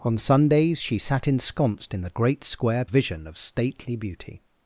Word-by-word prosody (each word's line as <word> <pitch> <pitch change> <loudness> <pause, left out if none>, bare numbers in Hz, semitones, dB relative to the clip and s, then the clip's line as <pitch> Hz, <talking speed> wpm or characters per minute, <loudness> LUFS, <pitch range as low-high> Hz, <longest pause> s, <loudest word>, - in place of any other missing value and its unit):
On 115 -2 0
Sundays 150 +6 +4
she 110 - -1
sat 135 +6 -1
ensconced 125 -7 0
in 100 - -5
the 90 - -8
great 120 +7 -1
square 120 +1 0
vision 95 -13 -1
of 80 +2 -8
stately 120 0 -2
beauty. 105 -7 -11
120 Hz, 170 wpm, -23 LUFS, 105-135 Hz, -, Sundays